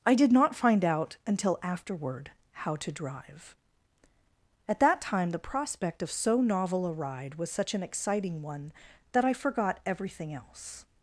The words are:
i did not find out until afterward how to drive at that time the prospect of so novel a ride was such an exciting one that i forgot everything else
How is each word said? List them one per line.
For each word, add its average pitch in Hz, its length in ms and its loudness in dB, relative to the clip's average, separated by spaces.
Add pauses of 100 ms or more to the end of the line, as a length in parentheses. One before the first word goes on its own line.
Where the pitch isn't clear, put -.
i 247 120 6
did 254 160 6
not 269 240 6
find 220 280 4
out 160 440 0
until 196 340 0
afterward 147 680 -6 (220)
how 156 240 -6
to - 140 -6
drive 143 640 -12 (1120)
at 208 100 0
that 302 220 6
time 180 320 0
the 170 60 -4
prospect - 640 -4
of 160 80 -4
so 233 300 2
novel 185 460 0
a 165 60 -4
ride 139 420 -6
was 165 160 -6
such - 240 -2
an 185 80 -2
exciting 190 580 -4
one 147 300 -10 (420)
that 247 120 4
i 262 80 2
forgot 233 520 -2
everything 175 480 -6
else - 520 -14 (180)